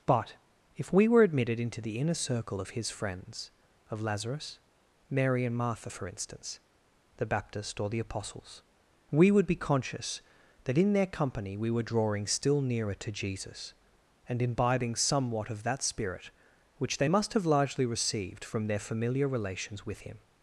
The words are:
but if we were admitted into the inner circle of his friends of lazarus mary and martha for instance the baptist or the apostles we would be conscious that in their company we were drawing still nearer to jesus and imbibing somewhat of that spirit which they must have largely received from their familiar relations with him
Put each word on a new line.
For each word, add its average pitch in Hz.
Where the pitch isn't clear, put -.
but 120
if -
we 202
were 233
admitted 123
into 120
the 110
inner 160
circle 113
of 98
his -
friends 95
of 107
lazarus 110
mary 131
and 120
martha 120
for 107
instance -
the 117
baptist 104
or 104
the 113
apostles -
we 175
would 202
be 180
conscious -
that 127
in 202
their 196
company 113
we 113
were 117
drawing 107
still 143
nearer 113
to -
jesus -
and 123
imbibing 123
somewhat 120
of 107
that 120
spirit -
which -
they 143
must 196
have 196
largely 143
received 110
from 110
their 104
familiar 120
relations 104
with 101
him -